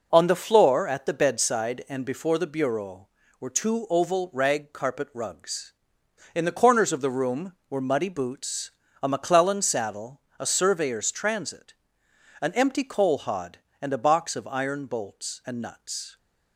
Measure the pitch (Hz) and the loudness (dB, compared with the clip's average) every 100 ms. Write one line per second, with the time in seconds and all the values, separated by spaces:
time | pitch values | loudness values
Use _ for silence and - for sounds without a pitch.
0 | _ 170 175 180 - 220 160 131 185 135 | _ 6 6 0 4 6 6 4 0 -4
1 | - 143 143 117 - 120 113 127 - 135 | -4 2 2 2 -2 -2 -4 -6 -8 -8
2 | 131 123 160 160 170 151 139 113 98 92 | -6 -4 -2 0 -2 -2 -2 -2 -6 -14
3 | 95 _ _ _ 127 - 220 226 226 170 | -20 _ _ _ -6 -4 -2 -2 0 0
4 | 175 185 180 127 135 147 147 - 135 135 | 2 -2 -4 0 0 0 -4 -6 -6 -4
5 | 143 117 107 76 - - - _ _ _ | -10 -8 -10 -10 -12 -12 -12 _ _ _
6 | _ _ - 175 165 165 240 233 190 151 | _ _ -8 -4 -4 4 6 6 2 0
7 | 135 127 127 127 190 _ _ 139 131 139 | -2 0 -2 -4 -8 _ _ -6 0 0
8 | 190 170 127 135 - - - _ _ _ | 0 -4 -6 -6 -8 -8 -10 _ _ _
9 | 139 135 - 175 180 202 190 135 110 101 | -4 -4 4 4 6 0 0 0 -2 -6
10 | 113 143 _ _ 131 - 185 175 143 113 | -14 -16 _ _ -4 2 2 2 -2 -2
11 | - - 208 220 139 - _ _ _ _ | -6 -4 -4 -4 -8 -14 _ _ _ _
12 | _ _ _ - 151 226 269 285 262 - | _ _ _ -6 -2 2 0 0 -4 2
13 | 190 139 - 98 87 - _ _ 143 131 | 2 2 -2 -4 -6 -16 _ _ -6 0
14 | 147 165 165 131 107 131 135 143 131 120 | 4 2 2 -8 -6 -4 -4 -6 -6 -6
15 | 101 _ - - - 123 107 - - - | -6 _ -12 -12 -10 -8 -8 -12 -12 -12
16 | - - _ _ _ | -12 -20 _ _ _